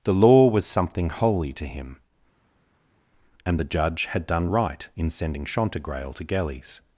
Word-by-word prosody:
The 100 - +1
law 125 +7 +9
was 105 -5 +2
something 90 -2 0
holy 90 -8 -1
to - - -8
him, 65 -1 -13 1.5
and 85 -2 -1
the 80 - -2
judge 80 +1 -1
had 90 -3 -5
done 85 0 -1
right 115 +5 -2
in 80 -1 -3
sending 80 -3 -2
Chantegreil 70 - -5
to 90 - -11
galleys. 80 -7 -6
85 Hz, 155 wpm, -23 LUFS, 75-100 Hz, 1.5 s, law